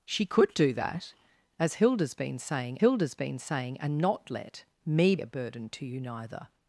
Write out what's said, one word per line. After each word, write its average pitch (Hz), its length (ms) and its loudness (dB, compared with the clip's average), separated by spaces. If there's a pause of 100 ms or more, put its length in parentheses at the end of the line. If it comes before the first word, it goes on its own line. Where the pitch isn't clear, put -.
She - 200 -2
could - 300 4
do 143 180 4
that, - 400 -4 (460)
as 165 160 0
Hilda's 214 400 4
been 131 240 -4
saying 127 420 -4
Hilda's 220 400 4
been 135 240 -4
saying, 131 420 -6
and 147 180 -2
not 180 320 0
let: 110 360 -10 (180)
me 170 340 4
a - 80 -6
burden 117 440 -8
to - 160 -12
you, 127 120 -8
neither." 117 500 -10 (200)